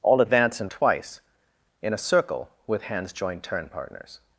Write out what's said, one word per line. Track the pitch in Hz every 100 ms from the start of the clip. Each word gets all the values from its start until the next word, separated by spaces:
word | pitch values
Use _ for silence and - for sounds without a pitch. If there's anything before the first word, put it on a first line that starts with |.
All | - 131
advance | 117 123 120 -
and | 101
twice, | - 131 78 - - _ _ _ _ _ _
in | 107
a | 107
circle | - 180 - 64 - _ -
with | 107
hands | - 92 92
joined | - 95 87
turn | - 92 78
partners. | 80 67 - - - _